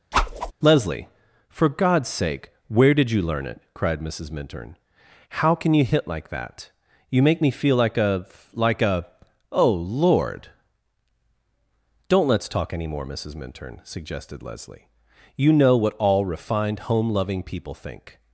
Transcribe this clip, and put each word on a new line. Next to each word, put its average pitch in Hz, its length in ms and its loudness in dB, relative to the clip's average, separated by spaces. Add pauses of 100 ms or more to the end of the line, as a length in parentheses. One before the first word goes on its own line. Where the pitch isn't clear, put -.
(600)
"Leslie, 113 460 4 (420)
for - 180 0
God's 170 400 0
sake 76 440 -6 (160)
where 131 260 6
did 139 160 2
you 110 100 2
learn 76 280 -2
it?" 57 120 -12 (140)
cried 82 260 -2
Missus 78 300 -8
Minturn. 73 460 -12 (540)
"How 160 260 2
can 160 180 0
you 151 100 6
hit 135 220 0
like 80 220 -8
that? - 420 -10 (400)
You 131 140 4
make 160 180 4
me 151 100 2
feel 139 260 0
like 117 200 0
a 98 300 0 (260)
like 113 300 -2
a! 92 240 0 (440)
Oh 151 220 2
Lord!" 92 760 0 (1600)
"Don't 180 180 4
let's 113 180 2
talk 87 280 -6
any 82 120 -6
more, 73 200 -6
Missus 69 280 -12
Minturn," 65 500 -14
suggested 76 580 -12
Leslie. 57 480 -16 (440)
"You 147 200 4
know 131 240 6
what 107 160 0
all 101 320 2
refined, 104 540 -4
home 113 280 0
loving 95 340 -2
people 80 320 -10
think. - 460 -18 (140)